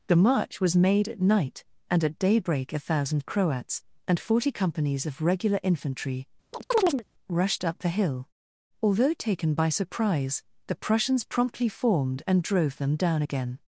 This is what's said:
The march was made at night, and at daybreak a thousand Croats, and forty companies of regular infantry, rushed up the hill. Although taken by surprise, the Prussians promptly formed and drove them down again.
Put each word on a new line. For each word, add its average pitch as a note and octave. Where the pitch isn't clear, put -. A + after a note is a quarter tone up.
The F3+
march G#3+
was F3+
made G3
at F#3+
night, F#3
and F3
at D#3
daybreak F#3
a D3+
thousand D3
Croats, D#3
and F3
forty A#3+
companies D3
of C#3+
regular F#3
infantry, C3+
rushed F#3
up E3
the F3
hill. E3
Although A3+
taken E3
by D#3+
surprise, E3+
the -
Prussians A3+
promptly B3
formed C#3
and F#3
drove E3+
them C#3+
down D#3+
again. C3